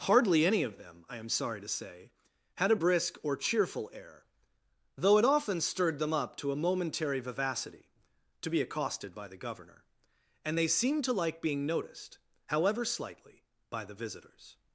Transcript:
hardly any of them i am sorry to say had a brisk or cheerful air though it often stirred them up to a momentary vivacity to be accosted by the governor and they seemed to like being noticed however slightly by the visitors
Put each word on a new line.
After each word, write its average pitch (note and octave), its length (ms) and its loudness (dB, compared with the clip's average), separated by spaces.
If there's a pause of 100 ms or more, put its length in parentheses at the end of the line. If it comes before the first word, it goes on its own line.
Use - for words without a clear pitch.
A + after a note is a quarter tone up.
hardly F#3+ 420 6
any G3 160 4
of G2+ 160 -4
them E2+ 300 -18
i B2+ 80 -8
am A2 120 -8
sorry A#2 320 -2
to G2+ 60 -12
say F#2+ 420 -8 (460)
had G3 160 2
a A3+ 40 6
brisk F3 480 2
or C#3+ 160 -2
cheerful C#3+ 560 0
air E2+ 340 -16 (720)
though G3+ 220 6
it G#3 60 6
often B3+ 360 2
stirred E3 380 0
them D3+ 140 0
up C3+ 240 -2
to C#3 160 -2
a C#3 40 -2
momentary D#3+ 640 0
vivacity B2+ 720 -6 (520)
to E3+ 60 -4
be D#3 120 2
accosted A#2+ 520 -4
by G2+ 140 -10
the F#2 100 -14
governor F2+ 500 -10 (580)
and D#3+ 120 -2
they E3 140 2
seemed C4+ 380 2
to B3+ 80 0
like E3 260 0
being C#3+ 240 0
noticed - 540 -4 (300)
however G3 360 2
slightly - 580 -8 (280)
by A2 160 -6
the G2+ 80 -12
visitors - 640 -10 (160)